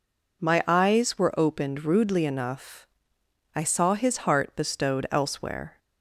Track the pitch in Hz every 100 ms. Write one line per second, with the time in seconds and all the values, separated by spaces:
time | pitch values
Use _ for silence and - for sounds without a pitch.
0 | _ _ _ _ 160 170 - 175 190 220
1 | 240 - 180 - 156 151 143 139 151 190
2 | 214 185 151 135 123 131 - - _ _
3 | _ _ _ _ _ 156 156 - 175 208
4 | 254 240 - 143 - - 151 - 139 135
5 | 135 147 143 - - 65 151 _ _ _